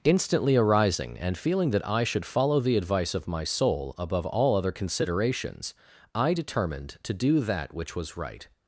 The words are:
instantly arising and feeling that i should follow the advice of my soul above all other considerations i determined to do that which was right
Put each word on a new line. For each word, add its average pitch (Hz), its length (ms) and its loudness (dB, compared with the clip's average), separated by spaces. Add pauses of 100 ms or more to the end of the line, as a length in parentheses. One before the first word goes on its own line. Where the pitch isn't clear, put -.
instantly 143 520 4
arising 104 640 4
and 90 180 -2
feeling 175 340 0
that 101 160 0
i 113 160 0
should 104 220 -2
follow 143 340 2
the 123 180 2
advice 92 360 0
of 92 140 -4
my 82 160 -2
soul 73 540 0
above 87 280 -2
all 120 300 2
other 95 160 2
considerations 87 1000 -2 (400)
i 135 200 0
determined 87 720 -4
to - 100 -6
do 139 280 2
that 98 340 -4
which 82 200 -6
was 82 220 -6
right 67 300 -10 (200)